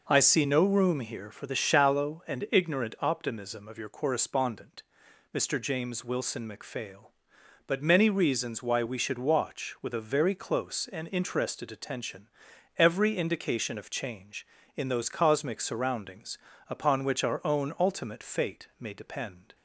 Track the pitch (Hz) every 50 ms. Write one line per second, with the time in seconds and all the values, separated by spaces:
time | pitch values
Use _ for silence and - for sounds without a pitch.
0 | _ - 151 143 135 - - 160 147 139 143 151 185 202 196 202 190 185 165 139
1 | 120 113 117 92 101 107 - - - 127 131 - - - - 147 143 139 139 143
2 | 143 147 156 165 _ - 143 127 208 - 247 190 170 160 151 135 123 110 - _
3 | 147 143 165 - - 139 117 107 101 92 - 104 101 107 110 - 110 104 - -
4 | - 139 127 117 - - - 135 131 123 110 - - - _ - _ _ _ _
5 | - - - _ _ _ - 143 - - 156 131 113 - 135 127 123 123 120 -
6 | - 120 123 127 127 - - 131 117 110 104 - - - - 127 113 98 95 98
7 | 104 - _ _ _ _ _ _ - - - _ _ - 135 131 139 160 175 190
8 | 220 220 196 196 180 147 131 117 123 120 113 - - 120 120 120 120 113 131 123
9 | - - 131 120 127 143 160 147 95 - - - - - - _ - 120 120 113
10 | 110 107 135 143 160 185 196 - - - 160 127 95 - - - - - 208 160
11 | 160 170 196 180 180 - - 151 120 - - - 123 101 110 _ - - 135 123
12 | 117 - - 104 101 _ _ _ - - - - _ _ _ - 170 170 170 185
13 | 208 214 214 196 160 165 165 156 - - 123 113 - - 123 107 98 - - -
14 | - 127 113 95 95 104 101 - - _ _ _ _ _ _ - 135 131 127 120
15 | 117 - - - 175 156 151 143 - 135 110 - - - 117 113 127 131 127 113
16 | 98 92 92 101 _ - - - _ - - - - - 127 - - 151 139 135
17 | 135 135 131 - - 120 120 - - 160 147 147 139 143 160 - 175 190 180 -
18 | 139 110 107 - - - - - 143 104 95 _ - _ _ _ 127 107 101 -
19 | - - - 143 123 101 92 90 90 _ - _